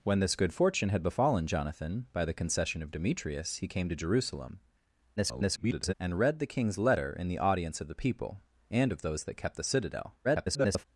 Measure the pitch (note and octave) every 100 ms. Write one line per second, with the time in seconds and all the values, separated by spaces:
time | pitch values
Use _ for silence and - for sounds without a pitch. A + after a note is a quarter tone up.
0 | G#2 G2 F#2+ - F#2 - F3+ - G2 G2
1 | E2+ - C#3+ A2 D#2+ E2+ D2 - D#2 G#2+
2 | B2 F2 E2 - E2+ - - E2 D2+ D#2
3 | F#2 F3+ D#2 C#2+ E2 - F2+ F#2+ F2+ D#2+
4 | E2 B2 - D2 B1+ F#2 _ _ _ _
5 | _ - G2+ - G2 - A2+ - - F#2+
6 | F2+ F2 B2+ D#3 D3 - A2 G2 A#2 G2+
7 | C#2 - F2+ F2+ G2 F#2 E2 - D2+ -
8 | C3 A2+ A1 G2 _ _ _ A2+ C3 F2+
9 | E2+ D#2 - - F2 - - - F2 -
10 | - _ B2+ D3+ - - F#3+ - -